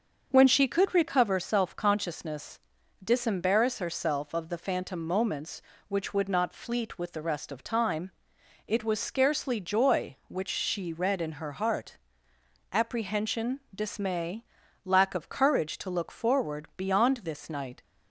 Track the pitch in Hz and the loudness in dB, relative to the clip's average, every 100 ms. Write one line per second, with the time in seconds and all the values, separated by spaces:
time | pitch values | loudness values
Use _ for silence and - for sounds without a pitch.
0 | _ _ _ 262 269 - 269 - 392 359 | _ _ _ 8 8 6 2 4 4 4
1 | - 269 214 190 - 208 185 - 208 202 | 2 2 2 2 2 2 2 0 2 2
2 | - - 160 151 - - _ _ _ _ | -2 -6 -6 -8 -10 -20 _ _ _ _
3 | 185 247 240 190 180 208 247 - 175 - | 0 2 2 0 2 4 2 0 -6 -2
4 | 165 143 143 165 160 170 - 180 185 175 | -2 -2 -2 -6 -4 -6 -4 -4 -4 -6
5 | 160 185 233 147 156 - - - _ 202 | -2 0 0 -2 -8 -14 -18 -20 _ -4
6 | - 202 190 185 180 - - 240 226 - | -2 -2 0 0 0 -4 -4 -4 -4 -6
7 | 175 160 160 147 - 135 - 226 226 160 | -6 -4 -2 -4 -6 -12 -4 -2 0 -2
8 | 185 _ _ _ _ _ - 226 220 214 | -6 _ _ _ _ _ -4 -2 0 -2
9 | - - 269 302 - 233 175 214 269 147 | -2 2 2 2 -2 -4 -2 2 2 2
10 | 101 - _ 180 190 - - - 175 160 | -2 -14 _ -6 -4 -4 -4 -4 -6 -2
11 | 185 190 160 143 151 139 226 160 - - | -2 0 -2 -4 -8 -2 -2 -2 -6 -20
12 | _ _ _ _ _ _ _ 202 233 240 | _ _ _ _ _ _ _ -2 0 -2
13 | 185 208 214 226 233 269 _ 190 208 - | -2 -2 -2 -2 -2 -4 _ -8 -6 -2
14 | 196 180 165 220 _ _ _ _ 180 190 | -2 -2 -2 -6 _ _ _ _ 2 4
15 | 190 170 - - 277 262 156 - 190 180 | 4 0 -6 0 2 2 -2 -6 -4 -4
16 | 160 - 226 269 165 147 156 - 190 190 | -4 -2 0 2 0 -6 -10 -6 0 4
17 | 247 254 175 151 - 147 131 123 _ _ | 4 2 -4 -8 -6 -6 -6 -10 _ _
18 | _ | _